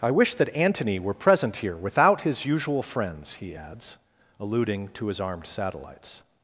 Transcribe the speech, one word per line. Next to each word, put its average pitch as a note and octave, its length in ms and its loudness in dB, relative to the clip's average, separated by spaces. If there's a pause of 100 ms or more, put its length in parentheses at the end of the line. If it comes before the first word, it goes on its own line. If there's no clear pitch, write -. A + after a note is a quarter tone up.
I A#2+ 60 2
wish G3 260 4
that - 200 2
Antony D3 420 2
were F#2+ 160 -2
present E3 440 4
here, F2+ 200 -4
without D3+ 440 4
his C#3+ 220 -2
usual C#3+ 380 0
friends," F2 540 -6
he F2 200 -12
adds, D#2 440 -14 (420)
alluding G#2 500 0
to G#2+ 180 -6
his G2 120 -2
armed F2+ 260 -4
satellites. D#2+ 800 -8 (200)